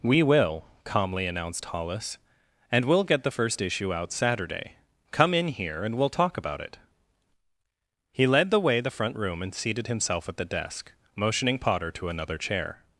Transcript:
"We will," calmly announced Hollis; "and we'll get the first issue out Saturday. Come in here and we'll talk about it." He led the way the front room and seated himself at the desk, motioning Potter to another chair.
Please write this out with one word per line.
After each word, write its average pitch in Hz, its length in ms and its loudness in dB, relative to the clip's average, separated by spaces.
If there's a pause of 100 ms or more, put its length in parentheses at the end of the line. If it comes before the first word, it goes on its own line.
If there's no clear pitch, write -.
"We 160 200 6
will," 120 420 4 (180)
calmly 92 420 0
announced 85 400 -6
Hollis; 87 520 -6 (540)
"and 120 140 4
we'll 180 180 4
get 151 200 2
the 135 80 0
first 117 320 -2
issue 95 300 -2
out 85 200 -4
Saturday. 98 640 -2 (360)
Come 170 220 4
in 170 140 0
here 90 360 -6
and 113 120 -2
we'll 135 140 2
talk 175 280 0
about 76 220 -6
it." - 180 -12 (1300)
He 131 140 4
led 147 240 4
the 214 100 4
way 127 200 4
the 120 100 -4
front 113 260 -4
room 92 260 -4
and 95 120 -6
seated 110 340 -4
himself 104 400 -2
at 90 80 -8
the 90 80 -4
desk, - 480 -6 (240)
motioning 110 420 0
Potter 90 340 0
to - 160 -6
another 82 300 -4
chair. - 480 -6 (160)